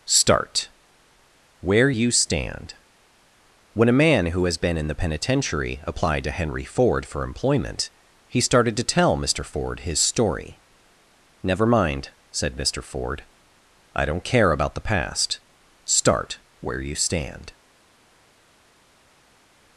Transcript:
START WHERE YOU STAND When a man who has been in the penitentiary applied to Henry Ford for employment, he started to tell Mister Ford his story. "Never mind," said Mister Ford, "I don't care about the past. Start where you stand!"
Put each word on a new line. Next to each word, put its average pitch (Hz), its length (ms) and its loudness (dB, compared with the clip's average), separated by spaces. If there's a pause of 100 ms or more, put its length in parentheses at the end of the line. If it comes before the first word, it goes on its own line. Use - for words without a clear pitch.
START - 640 2 (880)
WHERE 110 320 4
YOU 120 220 2
STAND - 640 -2 (960)
When 113 160 4
a 120 40 4
man 135 340 4
who 90 180 0
has 87 120 0
been 87 200 0
in 78 100 -2
the 76 80 -4
penitentiary 76 880 -2
applied 78 400 -2
to 76 80 -4
Henry 73 320 -4
Ford 78 420 0
for 69 200 -6
employment, 67 680 -4 (360)
he - 120 -2
started 117 380 2
to 120 60 -2
tell 151 340 2
Mister 71 260 -4
Ford 64 380 -6
his 80 180 -4
story. 87 600 -2 (840)
"Never 95 240 2
mind," 85 440 2 (200)
said - 240 -4
Mister 69 260 -4
Ford, 64 440 -8 (680)
"I 69 120 -2
don't 78 180 -4
care 104 300 4
about 71 220 -2
the - 120 -8
past. - 520 -2 (460)
Start - 560 0 (180)
where 64 220 -6
you 69 160 -6
stand!" - 560 -4 (2250)